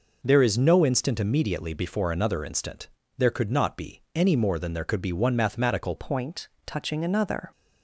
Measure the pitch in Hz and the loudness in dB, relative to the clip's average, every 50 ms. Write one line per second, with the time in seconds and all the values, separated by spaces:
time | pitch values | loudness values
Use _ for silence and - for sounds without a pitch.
0 | _ _ _ _ - 120 151 143 131 113 101 113 131 156 175 185 165 131 127 - | _ _ _ _ 2 4 6 6 6 4 4 4 4 6 6 6 6 4 2 0
1 | - 143 117 107 104 101 123 156 147 107 87 - 85 82 78 73 90 - - 107 | 0 -2 -2 0 0 0 0 0 0 0 -2 -4 -4 -6 -4 -4 -6 -4 -2 -2
2 | 95 85 82 85 104 107 95 78 73 76 - - - 78 - - - - - _ | -2 0 0 0 0 0 0 -2 -4 -6 -8 -8 -8 -8 -12 -12 -18 -20 -20 _
3 | _ _ _ - 127 120 - - 117 101 123 143 117 87 - - 80 - - _ | _ _ _ 0 0 0 2 0 -2 0 0 0 0 0 -2 -6 -12 -12 -12 _
4 | _ _ _ 160 175 196 165 123 107 101 87 78 85 85 85 82 80 - - 95 | _ _ _ 0 2 4 4 4 2 2 0 0 -2 -2 -4 -4 -2 -2 -4 -2
5 | 90 92 87 85 110 127 123 117 113 107 - 113 127 123 104 90 - 92 85 - | -2 -2 -2 0 0 0 2 0 0 -2 0 -2 -2 0 -2 -2 -4 -4 -6 -6
6 | - - 147 131 123 143 180 - - _ _ _ _ - - 151 - - 156 151 | -6 -6 -6 -6 -6 -8 -10 -14 -16 _ _ _ _ -10 -10 -8 -6 -6 -4 -4
7 | 165 170 190 214 214 - - - - - _ _ _ _ _ _ | -2 -2 0 -2 -2 -2 -4 -8 -8 -14 _ _ _ _ _ _